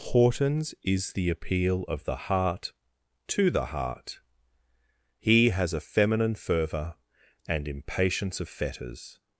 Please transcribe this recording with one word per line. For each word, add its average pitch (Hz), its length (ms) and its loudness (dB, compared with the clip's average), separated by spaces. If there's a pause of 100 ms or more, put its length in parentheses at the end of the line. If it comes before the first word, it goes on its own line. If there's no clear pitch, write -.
Horton's 139 720 2 (100)
is 95 300 0
the 90 180 0
appeal 92 540 0
of 76 200 -6
the 67 120 -4
heart 92 560 -2 (540)
to 190 240 2
the 76 160 0
heart. 65 540 -8 (960)
He 113 320 6
has 92 240 0
a 76 60 -2
feminine 110 560 2
fervour 80 580 -2 (520)
and 76 220 -4
impatience 90 720 -2
of 87 80 -6
fetters. - 720 -8 (220)